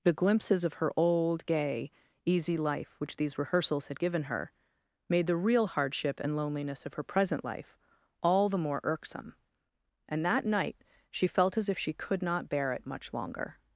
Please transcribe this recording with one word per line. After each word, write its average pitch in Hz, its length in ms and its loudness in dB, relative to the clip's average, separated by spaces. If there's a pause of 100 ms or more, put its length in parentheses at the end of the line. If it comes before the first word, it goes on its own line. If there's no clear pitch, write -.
The 170 100 6
glimpses 190 500 2
of 165 120 -2
her - 220 0
old 170 500 2
gay, 143 460 -2 (340)
easy 175 320 2
life, 151 420 -2
which - 180 -8
these 151 200 -2
rehearsals 151 520 0
had 139 100 -8
given 170 260 0
her, 117 280 -4 (560)
made 175 180 4
the 175 80 2
real 220 340 2
hardship 139 520 -2
and 151 160 0
loneliness 147 480 -4
of 147 100 -10
her 147 80 -4
present 190 420 0
life - 360 -8 (420)
all 190 300 4
the 190 80 0
more 147 240 -2
irksome, - 540 -6 (720)
and 156 160 -2
that 196 220 0
night 208 320 0 (340)
she - 160 0
felt 185 300 2
as 202 120 0
if 190 100 -2
she - 160 -4
could - 260 -4
not 175 280 -2
bear 139 260 0
it - 100 -8
much 131 300 -8
longer. 120 420 -6 (180)